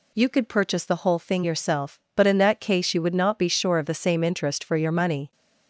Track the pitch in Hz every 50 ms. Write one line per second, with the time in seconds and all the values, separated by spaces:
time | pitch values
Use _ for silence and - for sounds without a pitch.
0 | _ _ _ 214 240 262 - 277 233 _ - 214 196 - - 175 - - 180 165
1 | - 190 170 165 - - 190 185 175 170 160 - - - 160 143 139 139 - _
2 | _ _ _ - 202 202 196 196 196 202 214 _ - - 196 180 180 - - 175
3 | 165 175 175 185 180 202 214 _ 180 175 - - - 185 175 165 143 156 160 -
4 | - 185 170 165 165 170 180 - - 143 143 - - _ 170 156 156 160 165 175
5 | 175 175 151 139 143 - _ _ _ _ _ _ _